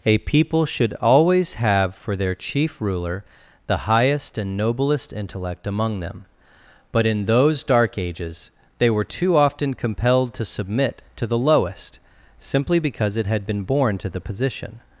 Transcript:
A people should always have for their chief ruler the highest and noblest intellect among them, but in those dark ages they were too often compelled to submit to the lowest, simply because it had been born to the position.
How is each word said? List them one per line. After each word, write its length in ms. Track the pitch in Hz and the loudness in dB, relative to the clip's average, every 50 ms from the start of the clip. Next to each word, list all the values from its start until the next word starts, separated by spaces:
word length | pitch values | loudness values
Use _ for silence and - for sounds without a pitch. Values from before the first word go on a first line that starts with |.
| _ | _
A 120 | 113 107 107 | 2 2 2
people 460 | - - - 147 156 156 - 160 160 | 2 2 2 2 2 4 2 0 0
should 300 | 143 - - 123 107 - - | 0 0 0 0 0 0 0
always 540 | - 117 127 147 160 175 185 180 180 - - | 2 4 6 6 6 4 4 2 0 -2 -4
have 400 | - 120 110 101 98 95 92 92 | -2 0 2 4 4 2 0 -2
for 200 | - - - 101 | -8 -6 -6 -2
their 180 | 92 98 92 92 | -2 0 -2 -2
chief 480 | - - - - 139 151 160 - - | -4 -6 -4 -2 -2 -2 -2 -4 -4
ruler 420 | 110 101 92 87 87 85 87 98 - - - - - - _ _ _ | -4 -2 -2 -2 -2 -4 -4 -6 -8 -14 -20 -20 -20 -20 _ _ _
the 100 | - 101 | -2 -2
highest 600 | 85 - 104 110 113 123 135 147 143 - - - | -2 2 2 2 4 4 2 2 -2 -4 -6 -6
and 200 | 110 101 98 98 | -6 -4 -4 -2
noblest 560 | 98 107 113 117 123 139 143 147 139 - - - | 0 0 0 0 0 0 0 0 -2 -4 -8 -8
intellect 540 | 107 104 92 - 98 90 90 87 - - | -8 -8 -8 -8 -6 -6 -6 -6 -6 -6
among 320 | 104 98 104 110 113 107 95 | -4 -2 -2 -2 -2 -2 -4
them, 260 | 85 85 - - 98 _ _ _ _ _ - _ - - - _ _ _ | -6 -8 -10 -12 -16 _ _ _ _ _ -20 _ -20 -20 -20 _ _ _
but 140 | - 117 110 | 0 0 2
in 200 | 110 107 104 101 | 2 0 0 0
those 380 | 98 113 123 139 156 156 139 - | 2 4 4 4 2 2 -2 0
dark 340 | - 131 120 120 107 - | 2 4 4 4 2 0
ages 540 | 107 90 87 87 - 90 82 82 - - - _ _ _ _ _ _ | -4 -4 -4 -4 -6 -8 -8 -8 -12 -14 -16 _ _ _ _ _ _
they 100 | 123 117 | 2 2
were 140 | 110 104 104 | 2 2 -2
too 340 | - - - 175 185 175 | -2 -4 -2 0 2 4
often 380 | 151 147 139 - - 147 139 131 | 4 4 2 2 -2 -4 -4 -4
compelled 580 | - - 113 104 - 120 123 127 127 131 120 - | -4 -4 -4 -4 0 2 2 2 2 2 -2 -4
to 100 | - 113 | -6 -6
submit 600 | - - - 101 95 104 123 139 120 - - - - _ | -6 -4 -6 -6 -2 -2 0 0 -2 -4 -8 -20 -20 _
to 120 | - 123 | -8 -2
the 100 | 104 117 | -2 0
lowest, 640 | 117 123 147 156 135 95 - 90 - - - - - _ _ _ _ - _ _ - | 0 2 4 4 4 2 0 -4 -10 -14 -14 -16 -18 _ _ _ _ -20 _ _ -12
simply 400 | - - - 135 139 - 175 175 | -6 -2 0 0 2 2 0 2
because 360 | 156 147 - - 110 104 101 | 0 -2 -2 -2 -2 0 0
it 120 | 113 107 | -2 -2
had 180 | 98 110 104 98 | 0 -2 -2 -2
been 160 | 101 104 104 | -2 -4 -4
born 360 | 95 92 135 143 135 113 98 92 | -2 0 0 2 2 2 0 -2
to 100 | - 95 | -4 -4
the 100 | 90 90 | -6 -6
position. 640 | - - 98 104 127 135 - - - - - 117 _ _ _ _ | -6 -6 -4 -2 -2 -4 -4 -6 -12 -12 -12 -16 _ _ _ _